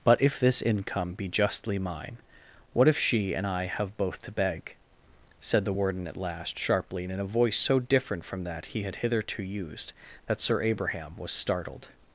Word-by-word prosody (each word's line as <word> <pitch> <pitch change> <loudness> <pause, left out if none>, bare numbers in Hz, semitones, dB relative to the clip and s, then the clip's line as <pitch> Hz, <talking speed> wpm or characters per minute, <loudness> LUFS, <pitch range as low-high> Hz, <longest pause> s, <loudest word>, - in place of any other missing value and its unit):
"But 120 0 +6
if 140 0 +3
this 125 -1 +6
income 100 -4 -2
be 95 +1 -6
justly 105 +1 +3
mine, 95 +4 -7 0.6
what 125 +4 +6
if 155 - +6
she 105 -5 +3
and 100 - -2
I 90 -2 -2
have 105 +2 -4
both 95 -2 -3
to - - -10
beg?" - - -3 0.6
said 100 - +4
the 100 - -1
warden 95 -2 -2
at - - -11
last, 85 -2 -6
sharply, 90 -1 0
and 90 - -7
in 95 - -5
a 100 - -2
voice 115 +1 +3
so 135 -1 +5
different 125 -8 0
from 95 -1 -7
that 85 -2 -7
he 110 -3 -5
had 95 -2 -6
hitherto 115 -3 -2
used, 95 -4 -5 0.3
that - - -2
Sir - - +3
Abraham 110 -1 -2
was - - -5
startled. - - -1
100 Hz, 195 wpm, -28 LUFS, 95-115 Hz, 0.6 s, But